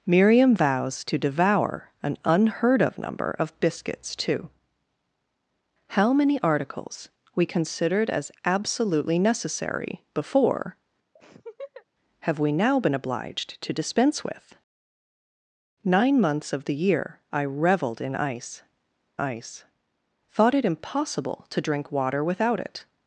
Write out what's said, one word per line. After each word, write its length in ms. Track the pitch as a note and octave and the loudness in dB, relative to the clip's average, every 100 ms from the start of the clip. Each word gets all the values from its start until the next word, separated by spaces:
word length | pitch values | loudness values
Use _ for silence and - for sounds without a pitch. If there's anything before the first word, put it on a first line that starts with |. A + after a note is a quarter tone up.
Miriam 500 | - F3+ G3+ A#3 C4 | 4 6 8 8 6
vows 480 | G#3+ D3 C3 C3 - | 6 4 2 -4 -8
to 160 | - D3 | -4 -2
devour 720 | C#3+ C#3 F#3 G3+ B2 - - _ | -2 2 2 4 0 -4 -12 _
an 160 | D3 - | -6 -4
unheard 560 | - E3+ A3 - A#3 C4 | 2 4 4 2 2 4
of 160 | E3+ - | 2 -2
number 380 | - - - - | -10 -6 -6 -4
of 200 | D#3+ _ | -6 _
biscuits, 560 | E3 - - - - | -2 -2 -10 -10 -12
too. 340 | - - C#3 F#3 _ _ _ _ _ _ _ _ _ _ _ _ _ _ | -8 -4 -4 -6 _ _ _ _ _ _ _ _ _ _ _ _ _ _
How 220 | - G#3+ | 2 4
many 280 | C#4 C#4+ C#4+ | 4 2 2
articles 680 | E3 D3+ C3+ - - - - _ _ | 2 0 -2 -10 -14 -16 -20 _ _
we 100 | - | -2
considered 640 | E3+ F3 D#3+ - E3 F#3+ A3 | 0 0 -2 -2 -2 0 0
as 220 | - - - | -4 -6 -6
absolutely 760 | F3+ F#3+ G#3+ - A3 D#3 - E3+ | -2 -2 -2 -2 0 0 2 2
necessary, 840 | G#3 A#3 D#3 - - - - - _ | 2 0 -6 -6 -6 -4 -6 -10 _
before, 600 | - - C4+ G#3+ - - - _ _ _ _ - - A#4 - C#5 - _ _ _ _ | -8 0 2 2 0 -6 -12 _ _ _ _ -20 -20 -20 -16 -18 -18 _ _ _ _
have 180 | - D#3 | -6 -2
we 140 | D3+ | 0
now 260 | D3+ A3+ C#4 | 2 2 2
been 160 | G#3+ | 0
obliged 680 | C3+ B2+ A#2+ A2+ - - - | -2 -4 -6 -6 -10 -12 -10
to 100 | - | -8
dispense 500 | D3+ D3+ - C4+ - | -6 -2 2 2 2
with! 320 | - - _ _ _ _ _ _ _ _ _ _ _ _ _ _ | -8 -10 _ _ _ _ _ _ _ _ _ _ _ _ _ _
Nine 380 | F#3+ F#3 B3+ C#4 | 0 2 4 4
months 320 | F3 D3 - | 2 0 -4
of 120 | C#3 | -6
the 120 | C3+ C#3+ | -4 -2
year 420 | F#3+ D#3 - - _ | 0 0 -2 -14 _
I 120 | D3+ | -6
reveled 560 | C#3+ C#3 E3 F#3+ C3 A2+ | -4 0 2 2 0 -4
in 140 | C3 | -6
ice 480 | C3+ C#3+ B2 - - _ _ _ _ _ | -4 -4 -6 -12 -18 _ _ _ _ _
ice, 500 | - C#3 A#2 - - _ _ _ _ _ _ _ | -6 -6 -6 -12 -20 _ _ _ _ _ _ _
thought 240 | - A3+ | 2 4
it 100 | C#4 | 4
impossible 840 | A3+ D#3+ - C#4 D4+ - C3 - _ | 0 -2 -4 -6 -4 -6 -6 -10 _
to 120 | - | -6
drink 280 | D#3 C#3+ C#3+ | -2 -4 -2
water 340 | C#3+ C3 C#3+ | -2 -2 -2
without 360 | D#3 F#3 A3+ A3 | -2 0 -2 -2
it. 260 | - - - _ | -6 -12 -20 _